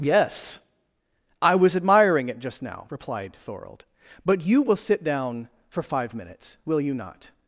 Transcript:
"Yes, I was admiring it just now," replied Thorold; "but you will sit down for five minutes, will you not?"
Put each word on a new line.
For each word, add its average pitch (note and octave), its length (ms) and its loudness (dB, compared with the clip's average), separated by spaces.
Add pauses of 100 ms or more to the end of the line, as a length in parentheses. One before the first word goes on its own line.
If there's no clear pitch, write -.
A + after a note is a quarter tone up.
"Yes, D3 560 0 (840)
I E3+ 100 4
was F#3 220 4
admiring F#3 520 4
it A#2+ 120 -8
just B2 240 -10
now," F#2 260 -12
replied G#2+ 460 -10
Thorold; - 500 -16 (400)
"but F#3 180 2
you A#3+ 200 4
will A#3 140 4
sit G3 260 0
down B2+ 460 -4 (200)
for - 140 -6
five A#2+ 320 -4
minutes, F2 500 -14
will D#3 160 0
you C#3+ 140 -2
not?" F#2+ 360 -12 (160)